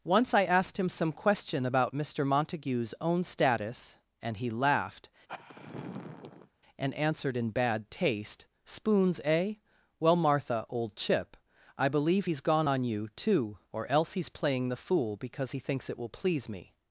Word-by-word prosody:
Once 215 +8 +4
I 200 - +7
asked 180 0 +3
him 190 -3 +1
some 165 -2 -1
question 165 -4 0
about 125 0 +2
Mister 145 0 -2
Montague's 140 -5 -1
own 170 +2 +1
status, 115 -8 0 0.2
and 115 -2 -6
he 125 +4 -3
laughed, 135 +6 0 1.7
and 135 0 -1
answered 150 -3 -1
in 115 -2 -2
bad 110 -4 0
taste 105 0 -2 0.2
"Spoons, 190 -6 +2
eh? 165 +8 +2 0.5
Well, 165 +2 +6
Martha, 145 -8 +2
old 115 -4 -5
chip, - - 0 0.4
I 135 +2 +3
believe 165 +7 +2
he's 170 -6 -2
gone 155 0 +3
on 135 -2 +2
you, 110 -3 -3
too, 115 - +1
or 110 +3 -6
else 155 +3 +3
he's 185 -4 -3
playing 130 -5 -1
the 125 - -3
fool 115 - -1
because 125 +4 -6
he 135 - -5
thinks 135 0 -4
it - - -6
will 120 -1 -7
please 150 - -2
me. 95 -5 -12
140 Hz, 160 wpm, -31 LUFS, 120-165 Hz, 1.7 s, I